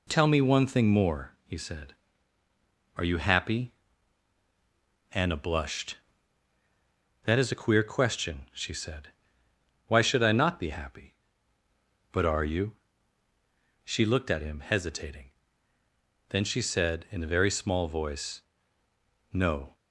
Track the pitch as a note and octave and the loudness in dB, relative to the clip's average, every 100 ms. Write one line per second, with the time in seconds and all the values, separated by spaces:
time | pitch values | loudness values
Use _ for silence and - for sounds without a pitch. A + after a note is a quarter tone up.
0 | - - D3+ D3 C3 C3+ C3 B2+ A2 G#2 | 0 2 4 4 4 4 4 4 4 4
1 | F#2 D2 C2 _ _ E2 - D#2 C#2+ _ | 4 0 -8 _ _ -12 -10 -12 -14 _
2 | _ _ _ _ _ _ _ _ _ - | _ _ _ _ _ _ _ _ _ -4
3 | F2 F2 F2 F#2 - A2+ B2 _ _ _ | 0 0 2 2 2 -4 -6 _ _ _
4 | _ _ _ _ _ _ _ _ _ _ | _ _ _ _ _ _ _ _ _ _
5 | _ G2+ F#2 D2+ F2 E2 D#2 - - - | _ -2 0 0 -2 -2 -2 -8 -10 -14
6 | _ _ _ _ _ _ _ _ _ _ | _ _ _ _ _ _ _ _ _ _
7 | _ _ - A#2+ B2 - - G#2+ G#2+ - | _ _ 0 2 0 -2 2 2 2 0
8 | A#2+ - - C#2+ - - - E2 - D2 | 0 0 -8 -8 -14 -12 -10 -10 -10 -14
9 | - _ _ _ _ _ _ _ _ A2+ | -18 _ _ _ _ _ _ _ _ 4
10 | A2+ C3 A2+ A2 D#3+ F3 D#2+ D2+ C#2 - | 4 4 4 4 2 0 -8 -8 -12 -16
11 | - _ _ _ _ _ _ _ _ _ | -20 _ _ _ _ _ _ _ _ _
12 | _ F#2+ E2+ D#2 D2+ E2 G#2+ - _ _ | _ 0 0 0 -2 -2 -4 -8 _ _
13 | _ _ _ _ _ _ _ _ - - | _ _ _ _ _ _ _ _ -8 0
14 | A2 C3 - D#2+ D2+ D2+ - G#2+ F2 - | 2 0 0 -4 -4 -10 -2 -2 -2 -10
15 | D2+ C#2+ C#2 _ _ _ _ _ _ _ | -12 -14 -20 _ _ _ _ _ _ _
16 | _ _ _ G2 G#2 B2+ - - E2+ E2 | _ _ _ -2 -2 -4 -2 0 0 -2
17 | - F2 D#2+ F2 G2+ - G#2 F2+ E2+ D#2+ | -8 -8 -2 2 2 0 -2 -2 -2 -4
18 | D2+ D2 - - _ _ _ _ _ _ | -6 -8 -10 -14 _ _ _ _ _ _
19 | _ _ _ F#2 F2+ D2 C#2+ _ _ | _ _ _ 0 0 0 -8 _ _